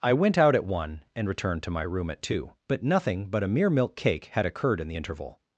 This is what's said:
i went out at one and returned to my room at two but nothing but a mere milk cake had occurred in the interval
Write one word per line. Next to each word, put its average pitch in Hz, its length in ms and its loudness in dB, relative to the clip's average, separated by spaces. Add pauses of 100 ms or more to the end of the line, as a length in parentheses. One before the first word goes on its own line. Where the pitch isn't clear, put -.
i 123 100 4
went 175 240 4
out 151 180 6
at 104 100 2
one 80 380 -4 (120)
and 110 120 -2
returned 90 360 -2
to 87 80 -6
my 82 120 -2
room 87 260 -4
at - 140 -8
two 80 280 -4 (160)
but 139 140 -2
nothing 107 480 0
but 104 140 0
a 95 40 0
mere 151 220 2
milk 131 260 2
cake 87 360 -2
had 101 160 0
occurred 98 340 0
in 78 60 -4
the 80 100 -6
interval 80 460 -8 (160)